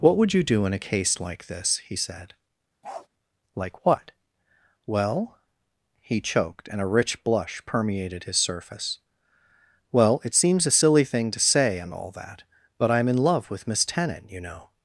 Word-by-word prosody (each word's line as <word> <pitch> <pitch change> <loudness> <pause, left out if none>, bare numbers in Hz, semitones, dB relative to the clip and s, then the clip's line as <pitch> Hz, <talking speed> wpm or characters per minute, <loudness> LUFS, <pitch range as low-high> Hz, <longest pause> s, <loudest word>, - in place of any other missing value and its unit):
"What 160 +5 +6
would 220 -3 +3
you 190 - +4
do 115 - +1
in 95 - -2
a 100 - -7
case 95 -3 +1
like 90 -2 -10
this?" - - 0
he - - -13
said. - - -6 1.2
"Like - - -10
what?" - - +2 0.7
"Well" 105 - -3 0.6
He - - -3
choked, - - -3
and 105 -1 -7
a 95 - -2
rich 115 +5 0
blush 110 -6 -2
permeated 95 -6 -4
his 95 -1 -4
surface. 90 -2 -2 0.9
"Well, 115 +2 +4
it 115 -1 -6
seems 180 -2 +5
a 140 - +7
silly 150 -3 +6
thing 115 -3 -3
to - - +2
say 125 -10 +4
and 90 0 -12
all - - -11
that, - - -16 0.3
but 115 0 +1
I'm 120 +1 +2
in 125 0 +1
love 165 0 +1
with 95 -1 -10
Miss 110 -2 +2
Tennant, 165 -10 -5
you 95 -1 -13
know!" 85 -2 -15
115 Hz, 175 wpm, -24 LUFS, 95-140 Hz, 1.2 s, a